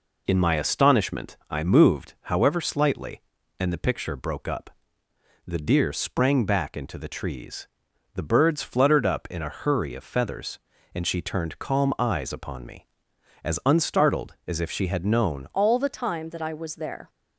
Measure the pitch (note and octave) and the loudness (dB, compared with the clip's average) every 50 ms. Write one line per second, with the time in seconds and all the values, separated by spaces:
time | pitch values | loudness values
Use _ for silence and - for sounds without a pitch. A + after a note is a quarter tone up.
0 | _ _ _ _ _ - F#2+ F#2 F2 E2+ E2 D#2 - - - - C#3 C#3+ C3+ A2 | _ _ _ _ _ 2 4 4 4 4 4 2 0 -4 0 4 6 6 6 6
1 | - - - A#1+ G#1 - - _ _ _ D#2 D#2 D#2 F2 G2+ D3 E3+ A2+ D#2 C2+ | 2 0 -6 -8 -8 -12 -16 _ _ _ -4 -2 0 4 8 8 8 8 6 2
2 | - - - _ _ - F2+ F2+ A2 C#3 E3 F3 - - - D3 D3 D3 - - | -6 -14 -20 _ _ -2 0 2 2 2 2 0 -6 -4 -2 0 0 0 0 -2
3 | C2 B1 - - _ _ _ _ _ _ _ _ F#2 F2+ F2 E2 - B2+ B2 - | -8 -10 -10 -12 _ _ _ _ _ _ _ _ -2 0 0 0 0 -2 -2 -2
4 | - - D2 C2 - D#2+ D2+ C#2+ _ E2 D2 - _ - - _ _ _ _ _ | -6 -6 -6 -4 -4 -4 -4 -4 _ -6 -6 -6 _ -14 -20 _ _ _ _ _
5 | _ _ _ _ _ _ _ _ _ - E2+ E2 D2+ D2 - - - D2 D2 - | _ _ _ _ _ _ _ _ _ -4 -4 -2 2 2 4 4 4 2 -2 -4
6 | - - _ - B2+ C3+ C#3+ C3+ A2 F#2 G#2 F#2 D#2 C#2 - D2+ C#2 - - D2 | -8 -4 _ 0 2 4 4 2 2 2 2 0 0 -2 -6 -10 -8 -8 -8 -8
7 | C#2+ - - - - F3 D3 B1+ A1 G1+ - - - _ _ _ _ _ _ _ | -8 -8 -8 -4 -4 -4 -4 -6 -10 -12 -14 -14 -16 _ _ _ _ _ _ _
8 | _ _ _ - E2 E2 A#2 B2+ D#3 E3 D#3+ - - - - B2 C3 C#3+ D3+ C#3+ | _ _ _ -8 -2 2 4 4 4 4 2 -2 -10 -4 2 2 4 4 4 4
9 | A2+ F#2+ D#2 - _ - - E2+ D#2 D2 - - - D3 C#3+ A#2+ E2 C#2+ B1 C2 | 4 0 -2 -2 _ -8 -6 -4 -6 -6 -8 -4 -2 0 0 0 -2 -4 -6 -10
10 | - - - B2 B2 F2+ B1+ G#1+ - - - _ _ _ _ _ _ _ _ F2 | -12 -4 -2 -2 -2 -2 -6 -8 -10 -12 -14 _ _ _ _ _ _ _ _ -4
11 | F2 - - F2+ - - - F#2+ E2+ E2 - _ - - C3+ C#3 C#3 C#3 - - | -4 -2 -2 -2 -4 -2 -2 -2 -2 -2 -6 _ -4 -2 0 0 2 0 0 0
12 | A#2+ A#2 F#2+ D2+ C2+ C2 - C#2 - - C2+ B1+ A#1+ A1+ G#1 - _ _ _ _ | 0 0 0 -2 -2 -6 -8 -8 -8 -8 -8 -8 -10 -12 -14 -16 _ _ _ _
13 | _ _ _ _ _ _ _ _ - D#2+ D#2+ E2 _ C3 D3+ E3+ - - - G3 | _ _ _ _ _ _ _ _ -4 -4 -4 0 _ 2 4 4 2 0 2 2
14 | D3+ D3 F#2+ C2+ A#1 - - _ _ - E2+ D#2+ E2+ - - - G2 F2 G2 F2 | 2 4 2 0 -6 -8 -14 _ _ -6 -4 -4 -4 -4 -2 -4 -2 -2 -2 -2
15 | F2 G2+ A2 A#2+ A2 E2+ D2 C2+ C2+ - - G3 G3+ G#3+ A#3+ B3 C4 C#4 - - | 0 0 2 2 2 0 -2 -4 -10 -6 -2 0 2 2 2 0 0 -4 -4 -4
16 | B3 G#3+ F3 D#3+ D#3+ E3 E3 E3 D#3+ D#3+ D#3+ D#3 E3 D#3 - D3+ D#3 C#3 G#2 - | -4 -4 -4 -4 -6 -8 -8 -6 -6 -6 -6 -6 -8 -10 -8 -8 -8 -8 -8 -10
17 | - _ _ _ _ _ _ | -14 _ _ _ _ _ _